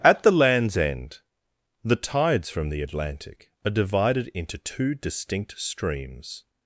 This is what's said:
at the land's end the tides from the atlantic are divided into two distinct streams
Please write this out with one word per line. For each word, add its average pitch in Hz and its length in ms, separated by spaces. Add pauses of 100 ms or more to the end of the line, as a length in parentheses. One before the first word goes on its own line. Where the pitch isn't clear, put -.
at 185 200
the 220 80
land's 127 460
end 73 420 (640)
the 117 120
tides 139 540
from 76 200
the 76 120
atlantic 73 680 (120)
are 104 80
divided 104 580
into - 280
two - 380
distinct - 640
streams 67 840 (220)